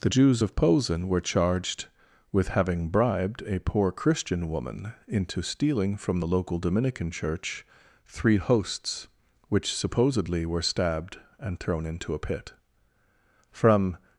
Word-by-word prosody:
The - - +2
Jews 130 -4 +6
of 105 - 0
Posen 95 - +3
were 90 -1 +1
charged 90 +1 0 0.4
with 95 0 +2
having 90 -5 0
bribed 105 -1 +1
a 95 -3 -3
poor 100 -4 +1
Christian 90 - 0
woman 80 - -7 0.2
into 95 -5 -2
stealing 100 - 0
from 95 -3 -2
the 80 - -2
local 90 0 -1
Dominican 95 0 -1
church 80 -1 -5 0.4
three 110 -2 +3
hosts, 110 0 0 0.4
which - - +1
supposedly 90 -10 +1
were 85 0 -2
stabbed 85 0 -1 0.2
and 90 -2 -7
thrown 80 -2 -3
into 80 0 -6
a 75 - -3
pit. - - -7 1.0
From 100 -6 +4
90 Hz, 135 wpm, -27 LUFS, 85-105 Hz, 1.0 s, Jews